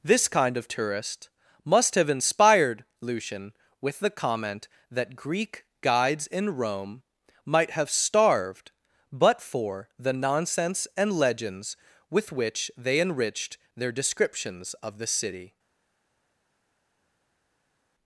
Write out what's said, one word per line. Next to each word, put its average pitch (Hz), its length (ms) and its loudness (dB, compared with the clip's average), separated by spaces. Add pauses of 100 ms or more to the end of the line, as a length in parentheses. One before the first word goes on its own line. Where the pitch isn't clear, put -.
This 208 240 4
kind 127 300 2
of 117 100 -6
tourist 107 600 -6 (340)
must 202 300 2
have 165 160 4
inspired 147 760 4 (160)
Lucian 107 520 -6 (280)
with 139 180 -4
the 202 100 0
comment 110 580 -4 (220)
that 123 260 -4
Greek 185 500 -6 (160)
guides 131 440 2
in 190 300 -4
Rome 104 480 -4 (420)
might 160 260 2
have 151 180 -2
starved 131 840 2 (400)
but 175 300 4
for 101 480 -6 (100)
the 131 140 0
nonsense 156 720 0 (100)
and 202 160 0
legends 113 640 0 (320)
with 214 220 0
which 120 440 -2
they 131 240 0
enriched 139 600 -2 (160)
their 123 160 -4
descriptions 117 920 -4
of 107 160 -10
the 110 100 -8
city. 92 460 -6 (2500)